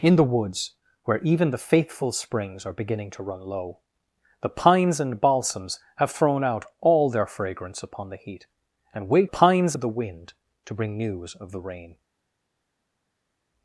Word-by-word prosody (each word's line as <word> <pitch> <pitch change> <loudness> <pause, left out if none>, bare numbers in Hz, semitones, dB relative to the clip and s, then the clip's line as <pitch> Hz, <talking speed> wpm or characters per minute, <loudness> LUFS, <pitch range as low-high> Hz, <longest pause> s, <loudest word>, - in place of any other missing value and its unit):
In 170 +2 +7
the 160 - +7
woods, 110 -9 -2 0.3
where 110 - 0
even 170 0 +2
the 125 - -5
faithful 160 -4 +1
springs 100 -4 -5
are - - -8
beginning 105 -3 -6
to 95 - -12
run 95 -1 -9
low, 95 -2 -9 0.6
the - - -3
pines 175 -1 +4
and 125 -8 -4
balsams 120 -9 +1 0.2
have 145 - +2
thrown 140 -3 +1
out 130 - -2
all 160 -5 +5
their 105 -4 0
fragrance 95 -1 -8
upon 100 -1 -12
the 95 - -12
heat 95 -3 -16 0.5
and 100 -3 -9
wait 190 0 +4
pines 175 -2 +4
the 120 -6 -4
wind 95 -9 -8 0.3
to - - -11
bring 105 -2 -5
news 95 -6 -7
of 100 -2 -18
the 95 - -9
rain. 90 -3 -13
110 Hz, 165 wpm, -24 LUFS, 95-150 Hz, 0.6 s, In